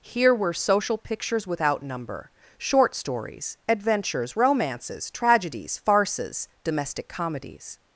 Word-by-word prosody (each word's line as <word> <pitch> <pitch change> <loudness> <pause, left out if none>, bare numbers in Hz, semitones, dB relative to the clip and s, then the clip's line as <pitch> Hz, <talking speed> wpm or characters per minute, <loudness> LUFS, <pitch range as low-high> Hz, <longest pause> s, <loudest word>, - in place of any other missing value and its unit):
Here 255 +1 +4
were 200 -7 0
social 205 +6 +1
pictures 225 0 -3
without 155 -6 0
number, 125 -3 -9 0.3
short 270 -1 +4
stories, - - -6
adventures, 205 - 0
romances, 260 +4 +1
tragedies, 235 -9 +2
farces, 205 -1 +1 0.2
domestic 150 -3 -3
comedies. 145 - -7
205 Hz, 105 wpm, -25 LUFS, 155-230 Hz, 0.3 s, Here